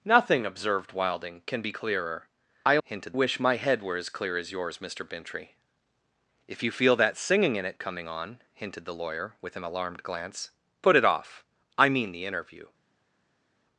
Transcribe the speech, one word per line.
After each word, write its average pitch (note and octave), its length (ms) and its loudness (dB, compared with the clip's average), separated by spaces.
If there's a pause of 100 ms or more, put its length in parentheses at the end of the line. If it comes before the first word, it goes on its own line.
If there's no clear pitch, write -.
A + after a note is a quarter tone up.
"Nothing," G3 420 6
observed F#2+ 460 -2
Wilding, F2 520 -2
"can A#2+ 160 -4
be G#2+ 100 -4
clearer. F#2 600 -4 (360)
I C#3+ 160 6
hinted F2 320 -10
wish B2+ 280 0
my B2+ 180 2
head B2+ 240 0
were F#2 160 -4
as F2+ 140 -6
clear F#2 260 -4
as F2 140 -6
yours, F2+ 280 -6
Mister F2+ 240 -10
Bintrey." E2+ 520 -12 (920)
"If - 160 -8
you A#2+ 80 0
feel B2+ 260 4
that A2 200 2
singing F#3 380 2
in F#2+ 100 -2
it F#2+ 140 -8
coming F2 280 -8
on," E2 360 -10 (100)
hinted F#2 320 -12
the F2 100 -8
lawyer, E2 460 -6
with F2+ 160 -10
an F#2 60 -8
alarmed F2 400 -6
glance, F2+ 480 -8 (320)
"put F3 140 8
it A#2 80 6
off. - 380 2 (360)
I C#3 100 6
mean B2 220 0
the F2 160 -8
interview." E2 400 -8 (1120)